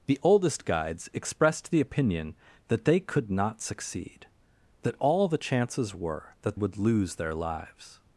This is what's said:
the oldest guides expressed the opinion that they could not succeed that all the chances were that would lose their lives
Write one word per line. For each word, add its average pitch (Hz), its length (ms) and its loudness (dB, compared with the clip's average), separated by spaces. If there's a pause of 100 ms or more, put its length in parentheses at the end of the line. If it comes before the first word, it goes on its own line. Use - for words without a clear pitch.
the 135 160 2
oldest 180 420 4
guides 82 480 -2
expressed - 580 0
the 165 100 4
opinion 90 540 0 (340)
that 113 160 0
they 170 140 4
could 139 300 -2
not 98 320 -2
succeed - 640 -10 (560)
that 120 160 -2
all 175 280 4
the 160 100 0
chances 123 560 -2
were 82 480 -8
that 104 160 -4
would 101 220 -2
lose 101 380 2
their 82 200 -4
lives - 680 -8 (140)